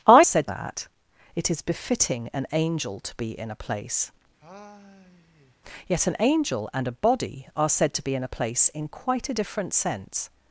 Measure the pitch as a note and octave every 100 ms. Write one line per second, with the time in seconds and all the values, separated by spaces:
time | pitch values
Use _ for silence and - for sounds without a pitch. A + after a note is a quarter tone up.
0 | - B3 F4 E3 C#3+ F#2 - - - _
1 | _ _ - - - E3 - E3 - A#3+
2 | - B2 A#2 C3 C3+ D#3+ D#3+ D#3+ A#2+ G2
3 | - - A2+ - A2+ G#2+ - G#2+ A#2 -
4 | - _ _ _ D#3 G3 G#3 G#3 G3 G3
5 | F#3 F3+ E3 D#3+ C3 _ - - - F3
6 | F#3 - A3+ D#4+ D4 A#2 G#2 C3 B2+ A#2+
7 | - B3+ G2+ C3+ - - D3+ - D#3 -
8 | C#3 C3+ B2+ - A#2+ A#2+ - D3+ D3+ -
9 | - B3+ - A3+ G3+ - F3+ - F#3 A2
10 | F#2+ - - _ _